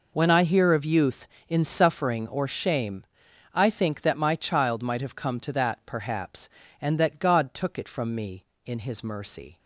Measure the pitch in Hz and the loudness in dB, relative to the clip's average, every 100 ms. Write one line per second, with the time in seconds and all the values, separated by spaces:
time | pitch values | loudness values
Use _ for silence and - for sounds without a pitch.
0 | _ 156 165 170 175 190 180 156 151 160 | _ 0 4 6 6 4 4 4 4 4
1 | 139 - - _ _ 165 160 - 170 - | 2 0 -20 _ _ 0 0 4 4 4
2 | 131 117 110 127 139 - 190 151 107 98 | -4 -2 -4 -4 -4 -2 0 0 -2 -8
3 | _ _ _ _ _ 170 208 - 170 147 | _ _ _ _ _ 2 2 2 -2 0
4 | 160 143 151 160 - 160 127 113 123 120 | -2 0 -2 -2 -2 0 2 0 -2 -4
5 | 131 - 135 123 - 131 123 107 - 117 | -6 -6 -6 -4 -4 -2 -2 -2 -8 -8
6 | 104 107 90 - - - - _ 143 156 | -4 -6 -6 -14 -20 -20 -20 _ -4 0
7 | 160 147 180 175 139 - 185 - - - | 0 0 2 2 2 -6 -6 -6 -10 -6
8 | 117 113 104 95 _ _ - 120 117 110 | -6 -4 -8 -10 _ _ -10 -8 -8 -8
9 | 113 104 101 - 69 - | -8 -8 -10 -14 -16 -20